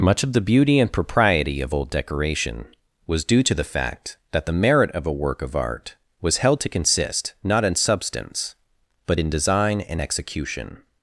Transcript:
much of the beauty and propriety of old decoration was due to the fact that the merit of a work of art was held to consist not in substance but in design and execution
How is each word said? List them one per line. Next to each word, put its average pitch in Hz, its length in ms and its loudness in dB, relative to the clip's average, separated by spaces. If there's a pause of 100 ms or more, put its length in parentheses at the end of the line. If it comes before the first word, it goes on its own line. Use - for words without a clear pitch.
much 95 220 4
of 135 100 -2
the 120 80 4
beauty 139 380 4
and 120 120 2
propriety 82 680 2
of 65 140 -4
old 69 180 -2
decoration 73 760 -4 (420)
was 80 160 0
due 123 180 4
to - 100 0
the 71 120 0
fact - 520 -6 (140)
that - 160 -2
the 82 60 -2
merit 117 400 2
of 82 160 -4
a 76 40 -2
work 71 300 -4
of 69 140 -6
art 60 400 -6 (240)
was 82 160 0
held 139 240 2
to - 80 -6
consist - 760 -2
not 107 220 2
in 87 100 0
substance - 800 -4 (520)
but 87 120 2
in 80 140 0
design 98 500 0
and 82 220 -6
execution 69 760 -8 (240)